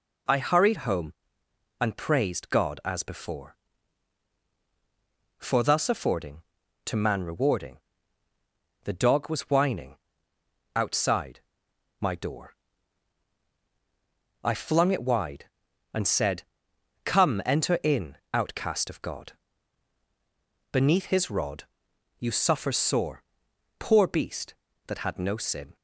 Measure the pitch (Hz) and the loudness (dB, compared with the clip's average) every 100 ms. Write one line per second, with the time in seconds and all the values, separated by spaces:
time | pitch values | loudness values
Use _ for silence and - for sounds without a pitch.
0 | _ _ - 135 - 175 208 185 117 92 | _ _ -2 0 4 6 6 2 0 0
1 | 78 - _ _ _ _ _ _ 117 - | -2 -12 _ _ _ _ _ _ -2 -2
2 | - 147 98 87 - 117 82 73 95 90 | 0 2 2 -4 0 0 0 -2 -6 -4
3 | - 87 - 76 69 _ _ _ _ _ | -6 -10 -8 -8 -10 _ _ _ _ _
4 | _ _ _ _ _ _ _ _ _ _ | _ _ _ _ _ _ _ _ _ _
5 | _ _ _ _ - 123 120 156 - 240 | _ _ _ _ 0 2 4 2 2 -2
6 | 123 85 73 78 _ _ _ _ - 110 | 0 -2 -4 -14 _ _ _ _ -4 0
7 | 107 98 87 85 139 113 67 67 _ _ | 0 0 -4 0 0 0 -4 -16 _ _
8 | _ _ _ _ _ _ _ _ - 92 | _ _ _ _ _ _ _ _ -8 2
9 | 123 143 - 156 - 139 143 95 65 - | 4 4 0 -8 0 2 2 -2 -8 -20
10 | _ _ _ _ _ _ _ 117 110 - | _ _ _ _ _ _ _ -4 -2 -2
11 | - 107 69 - _ _ _ _ _ _ | 0 0 -2 -14 _ _ _ _ _ _
12 | 98 90 87 62 - _ _ _ _ _ | -4 -2 -6 -8 -16 _ _ _ _ _
13 | _ _ _ _ _ _ _ _ _ _ | _ _ _ _ _ _ _ _ _ _
14 | _ _ _ _ - 113 - 160 180 196 | _ _ _ _ -4 -2 2 4 4 2
15 | 123 117 78 71 - _ _ _ _ - | 0 0 0 -8 -18 _ _ _ _ -4
16 | 104 - 107 90 _ _ _ _ _ _ | 0 0 0 -2 _ _ _ _ _ _
17 | - 196 175 104 - 147 147 175 151 135 | 0 4 4 4 0 0 2 0 2 0
18 | 80 - _ 123 107 - 87 76 - 82 | -2 -12 _ -4 -2 -6 -6 -4 -6 -6
19 | 87 73 - - _ _ _ _ _ _ | -8 -10 -14 -20 _ _ _ _ _ _
20 | _ _ _ _ _ _ _ 131 135 185 | _ _ _ _ _ _ _ 2 4 2
21 | - 190 - 98 73 73 - _ _ _ | 2 -2 0 -2 -4 -8 -16 _ _ _
22 | _ _ 120 - - 151 143 123 - 131 | _ _ -4 0 2 2 0 0 0 0
23 | 82 69 _ _ _ _ _ _ - 220 | -2 -8 _ _ _ _ _ _ 4 4
24 | 185 165 120 - - _ _ _ - 104 | 6 0 -2 -8 -12 _ _ _ -10 -4
25 | 95 90 92 113 - 76 71 - | -4 -2 -2 -2 -4 -6 -10 -16